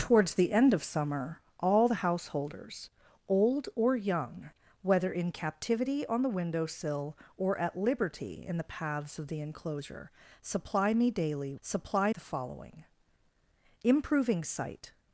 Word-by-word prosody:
Towards 215 -8 +6
the 180 -2 +3
end 240 +5 +7
of 165 -8 +1
summer, 145 0 -3 0.2
all 205 +6 +6
the 235 -6 +2
householders, 150 -4 -4 0.4
old 225 +8 +3
or 245 +3 +3
young, 175 -7 -3 0.3
whether 185 -1 +3
in 175 0 -2
captivity 235 - -2
on 230 +3 +1
the 260 -6 0
window 165 -2 -1
sill 150 -2 -5 0.2
or 190 +1 0
at 170 +1 -2
liberty 210 - -2
in 175 -3 -3
the 160 - -6
paths 150 -1 -6
of 155 - -7
the 155 0 -6
enclosure, 150 -1 -8 0.3
supply 205 0 0
me 240 +2 +4
daily 150 - -3
supply 200 +2 0
the - - -15
following - - -8 1.0
improving 255 - +3
sight. - - -6
180 Hz, 140 wpm, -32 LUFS, 155-225 Hz, 1.0 s, end